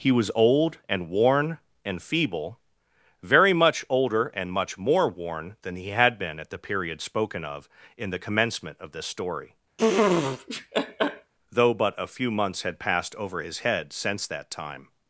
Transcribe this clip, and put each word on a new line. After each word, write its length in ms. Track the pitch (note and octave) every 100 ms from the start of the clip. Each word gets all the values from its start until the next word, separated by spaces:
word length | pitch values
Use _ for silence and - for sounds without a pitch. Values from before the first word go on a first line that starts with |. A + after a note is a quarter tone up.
He 100 | C3+
was 200 | B2 G2+
old 460 | A2+ A2+ C#3 D#3+ - -
and 200 | G2 E2
worn 500 | F#2+ A#2+ C#3 D3+ E3 _ _
and 160 | G2+ F2
feeble; 580 | - D#3+ C#3+ E2+ D2+ A#2 _ _ _ _ _ _
very 320 | F#2 C#3+ F#3+
much 320 | F3 E3 - -
older 440 | C3 C3 A2 B2
and 180 | G2 F2+
much 240 | F#2+ F#2
more 320 | - G#2 F3 D3+
worn 500 | F2+ E2+ D#2+ E2 A2
than 140 | F#2+
he 140 | F2+ F#2+
had 280 | G#2 B2 A2
been 220 | F2 D#2
at 100 | -
the 80 | -
period 440 | - G2+ E2+ D#2
spoken 440 | - G#2+ A2 F#2
of 240 | D2+ D2 - _ - -
in 120 | G#2
the 160 | F2+
commencement 560 | - G#2+ A2+ - E2 D2
of 120 | F2
this 120 | D#2+
story, 520 | - - F2+ D#2 C2 _ _ - A3+ G3+ G#3 F3 C#3 B2+ - - - - - - C#4+ - _ _ _
though 240 | B2 A#2+
but 220 | G#2+ G#2 G2
a 120 | F#2
few 240 | - B2
months 300 | G#2 G2+ F#2
had 180 | F#2 E2+
passed 340 | G#2 F2 -
over 260 | - G2+ F2+
his 200 | E2 -
head 320 | A#2+ F#2+ D2+
since 340 | - G#2 G2+ -
that 240 | D2 -
time. 380 | - D#2 C2+ C2+ _